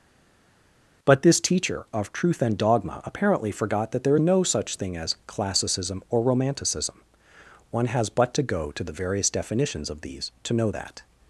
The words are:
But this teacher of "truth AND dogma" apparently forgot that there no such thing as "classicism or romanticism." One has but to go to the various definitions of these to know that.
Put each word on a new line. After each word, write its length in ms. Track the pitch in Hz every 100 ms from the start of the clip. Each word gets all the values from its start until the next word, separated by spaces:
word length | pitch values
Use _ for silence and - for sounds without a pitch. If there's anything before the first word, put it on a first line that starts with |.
| _ _ _ _ _ _ _ _ _ _
But 200 | - 135
this 160 | 170 165
teacher 480 | - 180 - 76 -
of 200 | 110 104
"truth 320 | - 175 160
AND 140 | 120 104
dogma" 440 | 110 117 - - -
apparently 440 | - 208 180 107
forgot 400 | - 107 104 113
that 140 | 127
there 120 | 139 151
no 240 | 160 190
such 340 | 180 113 - -
thing 180 | 95
as 200 | 87 80 -
"classicism 800 | - - 98 92 104 - 90 95 -
or 120 | 120
romanticism." 760 | 120 123 131 135 - - - - _ _ _ - - - _
One 160 | 117 120
has 240 | 123 107
but 240 | - 123
to 80 | -
go 280 | 123 92 76
to 100 | -
the 100 | 87
various 380 | 80 92 98 -
definitions 580 | 95 - 110 143 76 73
of 140 | 76
these 300 | 69 67 - _
to 100 | -
know 180 | 117 110
that. 340 | - - - _ _